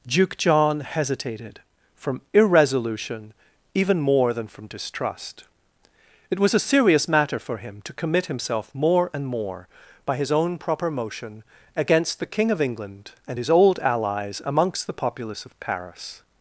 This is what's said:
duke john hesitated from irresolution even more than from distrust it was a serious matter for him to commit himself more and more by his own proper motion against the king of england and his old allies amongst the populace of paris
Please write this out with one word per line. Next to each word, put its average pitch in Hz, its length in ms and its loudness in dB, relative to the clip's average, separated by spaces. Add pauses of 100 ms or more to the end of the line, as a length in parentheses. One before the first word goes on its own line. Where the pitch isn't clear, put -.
duke 175 280 2
john 151 440 4
hesitated 123 800 -4 (400)
from 131 220 -4 (120)
irresolution 123 1000 2 (420)
even 190 260 2
more 135 320 4
than 113 140 -6
from 107 180 -16
distrust - 760 -10 (880)
it 185 80 -2
was 196 140 4
a 208 60 4
serious 180 480 4
matter 147 300 2
for 117 200 -6
him 104 260 -14
to - 100 -12
commit 170 320 -2
himself 120 480 -4
more 175 400 2
and 143 140 -6
more 101 400 -6 (380)
by 135 120 0
his 135 140 -2
own 165 260 0
proper 165 320 -4
motion 110 540 -8 (320)
against 160 440 0
the 175 60 -4
king 220 240 -2
of 185 120 0
england 104 500 -6 (160)
and 123 100 -6
his 120 140 -4
old 180 300 6
allies 104 680 -2
amongst 151 400 0
the - 80 -8
populace 117 520 -6
of - 140 -20
paris 90 600 -8 (200)